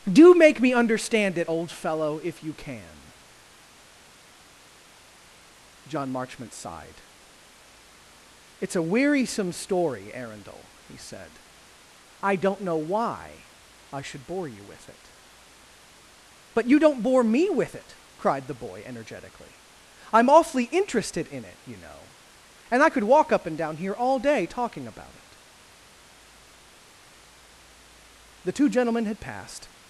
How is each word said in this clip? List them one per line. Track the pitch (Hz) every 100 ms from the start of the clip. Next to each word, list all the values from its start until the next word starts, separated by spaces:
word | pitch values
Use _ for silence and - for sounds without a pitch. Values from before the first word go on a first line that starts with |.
| -
Do | 185 349
make | 359 311 254
me | 247
understand | 247 233 220 - 220 196 170
it, | 165
old | 165 165
fellow, | - 170 160 151 151
if | 165 -
you | 156
can." | 143 - 117 87 76 - - - - - - - - - - - - - - - - - - - - - - - - - - - - 135
John | 147 135
Marchmont | 127 127 - 113
sighed. | - 101 82 73 - - - - - - - - - - - - - - - - -
"It's | 190 185
a |
wearisome | 165 220 285 285 240 - 185
story, | 165 - 185 165 113 101
Arundel," | 127 117 107 98 - - -
he | - 139
said. | - 104 82 - - - - - - - - -
"I | 196 196
don't | 190 196
know | 190 160
why | 156 208 226 104 80 76 - - - - -
I | 139
should | - 143 127
bore | 185 160
you | 104
with | 101 80 -
it." | - - - - - - - - - - - - - - - -
"But | 233 233
you | 294
don't | 311 262
bore | 226 262
me | 233 240 392
with | 285 156
it," | - - - - -
cried | 202 - 127
the | 127
boy | 113 92
energetically. | 120 120 110 101 95 - - - - - - - -
"I'm | 220 247
awfully | 311 330 262
interested | 247 339 403 208 - 175 147
in | 135 95
it, | -
you | - 104
know; | 80 73 - - - - - - -
and | 240
I | 311
could | 262
walk | 208 294 294
up | 196 170
and | 156
down | 160 156
here | 190
all | 214 247 269
day | 277 285 170
talking | - 240 160 120
about | - 65 -
it." | - - - - - - - - - - - - - - - - - - - - - - - - - - - - - - - -
The | 220
two | - 285
gentlemen | 226 240 226 214
had | 220
passed | - 104 92 - - -